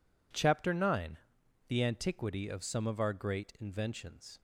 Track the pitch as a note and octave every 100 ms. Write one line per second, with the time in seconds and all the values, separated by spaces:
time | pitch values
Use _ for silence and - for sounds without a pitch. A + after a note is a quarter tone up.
0 | _ _ _ - D#3 D#3 F3+ F3 G3 B2+
1 | E2 D#2+ _ _ _ _ _ A#2+ A#2+ A2+
2 | F#3 - A2 F#2+ G2+ G2 - A#2 A2 G#2+
3 | G#2+ G2+ G2+ G2 G#2 - G#2 G2 A2 A2
4 | F2+ E2+ - -